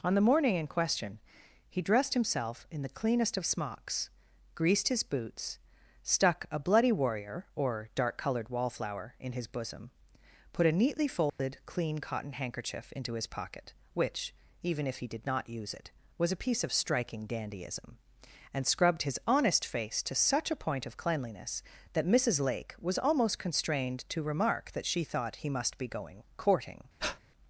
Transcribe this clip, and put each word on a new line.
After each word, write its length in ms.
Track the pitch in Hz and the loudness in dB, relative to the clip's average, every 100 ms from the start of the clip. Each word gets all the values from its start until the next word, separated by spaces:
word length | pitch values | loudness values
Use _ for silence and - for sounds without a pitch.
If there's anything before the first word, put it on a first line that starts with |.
On 120 | 175 | 4
the 60 | 196 | 4
morning 340 | 208 302 285 | 6 6 4
in 100 | 180 | 0
question, 540 | 151 - 165 - 104 - - - - - _ | -2 -2 0 -2 -4 -10 -18 -20 -20 -20 _
he 140 | 185 | -4
dressed 320 | 170 226 277 | 4 2 4
himself 500 | 247 226 143 113 120 - | 0 2 0 -2 -6 -10
in 100 | 151 | -6
the 80 | 135 | -6
cleanest 480 | - 220 240 226 - | -2 0 2 2 -2
of 80 | |
smocks, 640 | 170 - 139 - - - - - _ - - | -2 -2 -4 -8 -6 -6 -6 -12 _ -20 -20
greased 320 | - 165 196 - | 0 4 4 2
his 160 | 247 | -2
boots, 560 | - 139 113 - - - - - - - | 0 -2 -4 -8 -10 -10 -18 -20 -20 -14
stuck 460 | - - 185 165 - | -2 4 4 4 -6
a 80 | 151 | -4
bloody 340 | 160 214 247 | 4 6 6
warrior, 540 | 185 131 107 101 120 - | 4 2 0 -6 -10 -8
or 360 | - 135 110 107 | -2 -2 -2 -4
dark 240 | - 123 - | 0 0 0
colored 320 | 143 123 113 | -2 -2 -2
wallflower, 640 | 120 123 - 107 101 98 - | -2 -2 -2 -6 -6 -10 -10
in 140 | 127 | -6
his 120 | 120 | -6
bosom, 460 | 117 123 117 - 127 _ - - - - - | -6 -6 -6 -8 -14 _ -20 -20 -20 -20 -10
put 120 | - | 2
a 60 | 165 | 4
neatly 360 | 165 254 - 294 | 6 2 4 0
folded, 520 | - 151 - 135 135 - | 2 0 2 -2 -2 -6
clean 320 | - 160 151 | -2 -2 -2
cotton 340 | - 131 143 | -4 -6 -6
handkerchief 600 | 131 127 117 - - - | -6 -6 -4 -6 -8 -8
into 180 | 135 123 | -8 -6
his 140 | 113 - | -6 -6
pocket, 480 | - 92 - - - _ | -8 -8 -12 -18 -20 _
which, 420 | 175 143 - - - - - | 0 0 -2 -10 -14 -20 -6
even 260 | 175 151 143 | -2 0 -2
if 120 | - | -4
he 80 | 120 | -8
did 180 | 113 135 | -6 -2
not 240 | 131 - | -2 -2
use 240 | 113 104 | -8 -8
it, 160 | - - - - - | -10 -14 -20 -20 0
was 140 | 165 | 0
a 100 | 180 | 2
piece 220 | 254 240 | 0 0
of 80 | 139 | 0
striking 540 | - - 135 120 110 107 | -2 2 0 0 -6 -4
dandyism, 720 | 117 107 101 - - - - _ _ - - - | -4 -4 -6 -8 -10 -12 -20 _ _ -20 -20 -6
and 120 | 139 135 | -2 0
scrubbed 360 | - 175 165 | 4 4 4
his 180 | 143 - - | -2 -2 2
honest 400 | 277 254 - - | 4 4 2 0
face 360 | 120 110 - | -4 -2 -4
to 120 | - | -2
such 360 | 135 - 269 - | 0 2 2 0
a 60 | 330 | -2
point 300 | - 139 120 | -2 -2 -4
of 100 | - | -4
cleanliness 680 | 170 160 120 98 - - - - - | 0 0 -2 -8 -8 -10 -12 -20 -2
that 140 | 170 151 | 0 4
Missus 340 | 247 247 147 | 6 6 2
Lake 340 | 135 107 - - | 2 0 -6 -6
was 180 | 170 190 | -2 0
almost 400 | 277 320 226 - | 2 4 2 0
constrained 680 | 180 - - 143 127 127 - | -2 -2 0 0 0 -4 -4
to 140 | 165 | -4
remark 500 | 151 147 220 110 - | -2 0 0 0 -4
that 140 | 135 - | -6 -2
she 180 | 175 | -2
thought 400 | 160 143 117 - | 0 -2 -4 -4
he 60 | 151 | -4
must 280 | 135 113 - | -2 -2 -4
be 100 | 123 | -6
going 360 | 110 82 95 - - | -6 -8 -14 -18 0
courting. 460 | - 170 - - - _ - - - _ | 4 4 2 -14 -18 _ -6 -6 -18 _